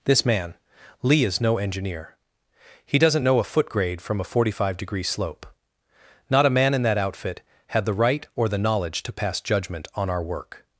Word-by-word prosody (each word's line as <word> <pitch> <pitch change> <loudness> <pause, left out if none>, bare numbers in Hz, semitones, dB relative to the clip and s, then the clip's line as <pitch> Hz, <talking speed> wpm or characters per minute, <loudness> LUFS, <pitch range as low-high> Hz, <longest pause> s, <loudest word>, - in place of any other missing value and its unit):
This 135 -1 +5
man. 95 -8 0 0.5
Lee 140 +2 +5
is 95 -6 0
no 115 -1 +2
engineer. 95 -4 -6 0.7
He 140 - +2
doesn't 155 -2 +4
know 130 -1 +5
a - - +2
foot 155 - 0
grade 90 -5 -2
from 105 +2 -4
a - - -3
forty 115 0 +1
five 95 -2 -2
degree 100 0 -5
slope. - - -3 0.9
Not 135 +2 +6
a - - +5
man 130 +1 +4
in 135 -2 +1
that 110 -3 +2
outfit 95 -2 -4 0.3
had 110 -2 0
the 105 - -1
right 120 +8 +2
or 115 -2 +1
the 100 - -1
knowledge 100 -6 -1
to - - -7
pass - - -3
judgment 90 -6 -3
on 100 -2 -2
our 90 -1 -2
work. 85 +2 -9
105 Hz, 200 wpm, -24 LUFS, 95-125 Hz, 0.9 s, Not